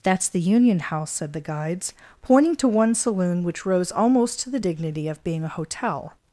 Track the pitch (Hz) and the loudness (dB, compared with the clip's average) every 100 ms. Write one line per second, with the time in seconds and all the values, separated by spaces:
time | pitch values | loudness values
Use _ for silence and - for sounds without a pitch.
0 | 190 185 - 180 170 226 247 185 - 156 | 2 0 0 0 2 6 6 4 -2 -6
1 | 156 - 151 156 151 151 156 185 - - | -6 -8 -8 -8 -6 -6 -4 -6 -8 -12
2 | - _ - 262 320 330 262 214 226 233 | -20 _ 4 6 6 2 2 2 2 2
3 | 240 190 180 175 175 165 190 185 180 - | 0 0 0 0 -2 -4 0 0 0 0
4 | 226 262 240 - 254 262 196 160 160 156 | 2 4 2 -2 -6 -2 -2 -2 -6 -4
5 | 151 151 170 165 160 - 156 - 233 143 | -6 -6 -4 -4 -6 -8 -10 -6 -4 -4
6 | - _ _ | -10 _ _